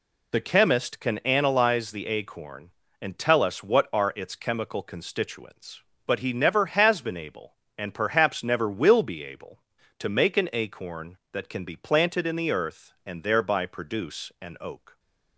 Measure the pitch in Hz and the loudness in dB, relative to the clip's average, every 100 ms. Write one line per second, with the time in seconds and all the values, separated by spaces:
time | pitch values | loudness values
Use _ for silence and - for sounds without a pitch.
0 | _ _ _ 117 - 185 208 123 - - | _ _ _ -4 2 4 6 4 0 -4
1 | - 107 131 135 143 131 120 120 110 107 | -2 -2 0 2 4 4 4 2 -2 -8
2 | 90 107 104 - 73 67 87 _ _ _ | -4 -4 -6 -12 -14 -14 -18 _ _ _
3 | 98 90 - 160 92 - 98 127 - 110 | -10 -4 4 4 4 0 2 2 4 0
4 | 101 - 95 - - 117 107 104 - 87 | 0 -2 -10 -6 -4 -4 -4 -6 -8 -12
5 | - - 107 - 62 _ - - _ _ | -8 -4 -4 -6 -18 _ -20 -20 _ _
6 | - 120 127 120 151 208 190 196 214 190 | -2 0 0 2 2 2 0 4 4 4
7 | 117 87 76 - - _ _ - 104 - | -4 -6 -10 -14 -20 _ _ -8 -8 -2
8 | 107 160 156 - 120 120 110 98 165 233 | 0 4 4 2 -2 0 0 2 6 6
9 | 135 80 71 67 - - _ _ _ _ | 4 -6 -10 -14 -18 -20 _ _ _ _
10 | 104 107 180 196 185 117 110 - 90 82 | -2 2 2 2 0 -2 -4 -6 -8 -8
11 | 80 92 _ 98 - 101 87 82 - 151 | -12 -16 _ -10 -8 -8 -8 -10 0 2
12 | 175 180 165 165 165 101 80 - - _ | 2 -2 -4 -4 -2 -2 -4 -8 -20 _
13 | - 85 95 110 101 98 90 - 80 113 | -12 -8 0 0 2 -2 -2 -8 -8 -6
14 | 80 - - _ 90 82 90 71 _ _ | -6 -10 -14 _ -16 -10 -12 -12 _ _
15 | _ _ _ | _ _ _